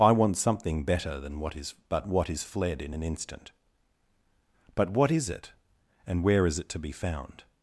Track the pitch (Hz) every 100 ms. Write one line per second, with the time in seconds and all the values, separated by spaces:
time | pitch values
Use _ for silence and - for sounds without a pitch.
0 | 110 113 107 92 117 107 85 78 71 87
1 | 82 71 71 73 78 76 69 - _ 82
2 | 101 92 82 78 - 101 87 69 71 76
3 | 80 80 - 71 - _ _ _ _ _
4 | _ _ _ _ _ _ _ - 95 110
5 | 139 160 117 - - _ _ _ _ _
6 | - 87 92 101 87 80 - - 78 -
7 | 92 76 62 - _ _